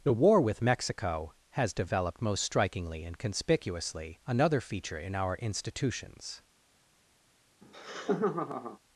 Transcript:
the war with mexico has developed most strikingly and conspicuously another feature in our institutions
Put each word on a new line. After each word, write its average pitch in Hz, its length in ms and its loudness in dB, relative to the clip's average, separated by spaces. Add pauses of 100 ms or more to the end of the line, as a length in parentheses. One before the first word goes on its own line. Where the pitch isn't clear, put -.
the 131 100 4
war 180 280 8
with 113 220 2
mexico 95 720 0 (180)
has 120 220 0
developed 90 480 0
most 104 200 0
strikingly 85 640 0
and 85 140 -10
conspicuously 85 1080 -2
another 135 340 4
feature 90 380 -8
in 95 160 -6
our 92 220 0
institutions - 1040 -6 (2500)